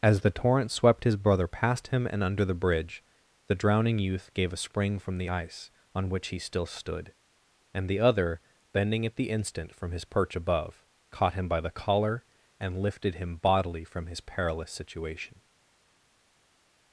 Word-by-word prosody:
As 105 -3 +7
the 105 - +5
torrent 125 -1 +3
swept 120 -3 +6
his 120 -3 +5
brother 100 -3 +4
past 120 +7 0
him 125 -2 +1
and 105 -3 -1
under 100 +2 +2
the 95 -2 0
bridge, 85 -2 0 0.4
the 100 - +2
drowning 110 +3 +4
youth 95 0 -2
gave 90 -3 +1
a 95 - -8
spring 100 0 -1
from 95 -1 -6
the 90 -1 -3
ice 90 -2 -5 0.2
on 95 0 -2
which 95 0 -3
he 90 - -6
still 90 0 -3
stood, - - -8 0.6
and 95 -1 -3
the 100 +1 +1
other 95 -9 +4 0.3
bending 105 +3 +2
at 115 0 -4
the 130 -3 -1
instant 105 -7 -4
from 90 -2 -8
his 85 -1 -6
perch 95 0 0
above, 85 - -2 0.3
caught 90 - +2
him 95 -1 -3
by 85 -1 +2
the 85 +1 -4
collar, 105 +4 +1 0.4
and 95 -1 -4
lifted 100 -1 -1
him 85 -2 -7
bodily 85 -2 +3
from 85 0 -9
his 85 0 -8
perilous 80 -3 -3
situation. 80 -1 -9
95 Hz, 175 wpm, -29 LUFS, 90-105 Hz, 0.6 s, As